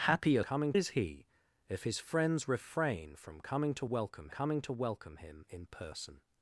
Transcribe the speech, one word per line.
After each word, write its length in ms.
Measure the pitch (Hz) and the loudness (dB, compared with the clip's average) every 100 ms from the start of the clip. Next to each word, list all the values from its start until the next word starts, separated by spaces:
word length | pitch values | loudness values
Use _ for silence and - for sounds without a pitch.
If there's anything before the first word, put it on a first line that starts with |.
Happier 380 | - 160 160 127 | 4 6 6 6
coming 320 | 104 139 147 | 4 2 4
is 240 | 196 180 135 | 2 2 0
he 300 | 85 71 - _ _ _ _ | 0 -4 -16 _ _ _ _
if 160 | 95 | -4
his 160 | 117 107 | -2 -4
friends 480 | - 160 160 160 - | 0 2 4 2 2
refrain 680 | 123 - - 156 90 78 73 | -2 0 0 2 0 -6 -14
from 240 | - 78 | -14 -12
coming 320 | - 139 147 | -4 0 0
to 120 | 135 | 0
welcome 460 | 123 120 107 - 76 | 0 0 -2 -6 -12
coming 320 | - 143 151 | -2 0 0
to 120 | 139 | -2
welcome 440 | 120 123 104 82 73 | -2 -2 -2 -10 -14
him 300 | 80 76 78 | -14 -14 -12
in 160 | 87 | -12
person. 560 | 87 - 82 76 - 69 _ _ | -12 -10 -8 -8 -12 -14 _ _